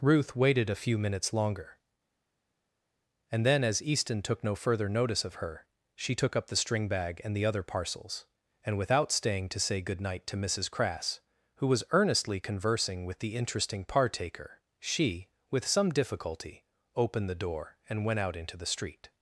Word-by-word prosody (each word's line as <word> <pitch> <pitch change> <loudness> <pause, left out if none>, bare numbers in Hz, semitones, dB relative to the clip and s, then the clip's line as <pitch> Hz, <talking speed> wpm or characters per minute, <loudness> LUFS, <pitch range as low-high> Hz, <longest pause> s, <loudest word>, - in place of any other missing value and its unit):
Ruth 145 -1 +5
waited 130 -2 +5
a 100 -2 -3
few 115 -2 +2
minutes 100 -4 0
longer, 105 -3 -2 1.5
and 115 +1 +1
then 140 +1 +6
as 110 -5 +2
Easton 125 -8 +1
took 115 +3 -2
no 105 -2 0
further 110 -1 +1
notice 110 -2 +2
of - - -9
her, - - -8 0.3
she - - -2
took - - +1
up - - -1
the - - -7
string 110 -2 +2
bag 90 -3 -2
and 105 -1 -3
the 100 +1 0
other 110 -2 +2
parcels, - - -5 0.4
and 105 -2 -1
without 130 +10 +3
staying 95 -5 +1
to 100 - -5
say 95 0 +2
good 95 +1 -5
night 95 -2 -5
to - - -4
Missus 100 -1 0
Crass - - -1 0.4
who 135 - 0
was 130 -6 +4
earnestly 160 - +4
conversing 100 -2 0
with 95 +1 -8
the 110 0 -5
interesting 110 -4 -1
Partaker 115 -9 -1 0.2
she 90 +2 0 0.2
with 130 -2 0
some 200 -2 +4
difficulty 120 - -3 0.3
opened 115 -4 0
the 90 - -3
door 85 -4 -6
and 110 -1 -3
went 110 -1 +1
out 95 -3 -1
into 85 +1 -9
the 85 - -11
street. - - -4
105 Hz, 180 wpm, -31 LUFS, 95-120 Hz, 1.5 s, then